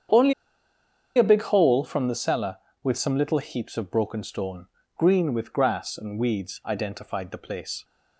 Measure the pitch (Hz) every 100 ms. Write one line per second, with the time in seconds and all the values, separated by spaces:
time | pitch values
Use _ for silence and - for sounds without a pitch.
0 | _ 226 277 277 _ _ _ _ _ _
1 | _ 254 196 208 - 202 156 123 139 147
2 | 127 117 - 139 101 - _ _ 135 120
3 | 147 135 143 151 - 127 113 - 98 113
4 | 107 110 98 - 95 90 90 _ _ -
5 | 170 190 165 117 110 - 131 92 - -
6 | 107 107 120 104 95 - - 104 104 95
7 | - 101 92 - - 95 85 - _ _
8 | _